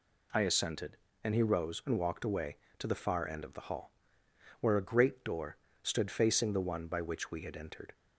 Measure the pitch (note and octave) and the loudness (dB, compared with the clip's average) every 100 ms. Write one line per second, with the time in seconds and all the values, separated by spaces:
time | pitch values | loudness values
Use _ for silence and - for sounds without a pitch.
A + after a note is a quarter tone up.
0 | _ _ _ A2 G2 - F2 D#2 - - | _ _ _ 0 2 2 0 -6 -10 -12
1 | _ _ G#2+ A2 A2 F#2 E2 E2+ - A2 | _ _ -2 2 4 2 0 -6 -2 0
2 | F2 - A#2 G2 D2+ - _ _ A#2+ G2 | 0 -2 -2 -2 -4 -8 _ _ -2 0
3 | - F2 D#2+ D#2 D2 - - F2+ - _ | 0 0 -2 -6 -8 -10 -8 -8 -8 _
4 | _ _ _ _ - - A2+ G#2 F#2+ A#2 | _ _ _ _ -20 0 4 4 4 6
5 | C3 - - E2 D2+ - _ _ - - | 6 4 -4 -4 -4 -10 _ _ -4 0
6 | G2+ - A2+ - A2 G2 F2+ E2+ E2 E2+ | 0 4 4 4 2 0 0 -4 -4 -4
7 | E2 E2 - D#2+ F2 D#2+ D#2 - - - | -4 -6 -6 -8 -8 -10 -12 -12 -14 -16
8 | _ | _